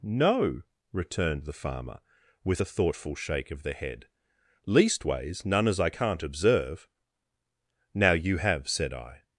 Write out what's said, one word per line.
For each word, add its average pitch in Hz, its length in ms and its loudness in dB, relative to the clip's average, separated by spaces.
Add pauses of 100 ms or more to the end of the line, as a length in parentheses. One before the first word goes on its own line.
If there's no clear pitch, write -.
"No," 127 580 2 (300)
returned 82 520 -2
the 73 120 -10
farmer, 64 480 -8 (440)
with 92 180 0
a 101 40 2
thoughtful 82 500 -2
shake 71 360 -6
of 71 120 -10
the 69 100 -6
head, 64 340 -10 (600)
"leastways, 90 800 2
none 98 220 4
as 98 140 2
I 85 100 2
can't 98 340 -2
observe." 78 680 0 (1040)
"Now, 98 200 6
you 87 260 2
have," 90 300 -2
said 69 240 -2
I. 62 300 -14 (160)